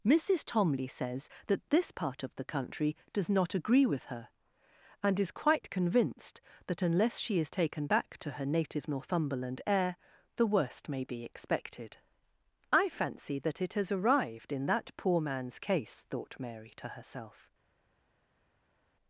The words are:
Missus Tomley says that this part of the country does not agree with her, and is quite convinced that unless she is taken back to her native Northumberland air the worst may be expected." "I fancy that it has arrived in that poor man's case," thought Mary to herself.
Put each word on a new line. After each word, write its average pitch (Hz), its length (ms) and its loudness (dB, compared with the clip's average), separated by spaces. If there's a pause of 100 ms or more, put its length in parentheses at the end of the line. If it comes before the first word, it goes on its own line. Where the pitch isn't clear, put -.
Missus 311 400 4
Tomley 143 460 2
says 127 400 -6 (200)
that 180 220 0
this 339 200 4
part - 320 -4
of - 140 -8
the 135 80 -6
country 151 500 -2 (180)
does 190 160 0
not 190 240 2
agree 240 320 4
with 156 200 0
her, 117 240 -8 (760)
and 202 160 4
is 196 140 0
quite - 380 0
convinced 180 720 0 (260)
that - 160 -2
unless 180 360 2
she 190 220 0
is 151 100 -2
taken 147 380 -2
back - 320 0
to - 140 -8
her 135 140 -6
native 151 440 0
Northumberland 135 760 -2
air 185 300 2 (400)
the 233 120 2
worst 185 420 0
may 131 160 -2
be 120 180 -6
expected." - 760 -6 (760)
"I 349 160 4
fancy - 500 -4
that 151 220 -2
it 180 140 -4
has 196 140 0
arrived 190 600 0
in 135 140 -2
that 208 320 0
poor 175 240 2
man's 131 380 -4
case," - 500 -2
thought - 320 -6
Mary 113 320 -10
to - 160 -10
herself. - 600 -12 (1600)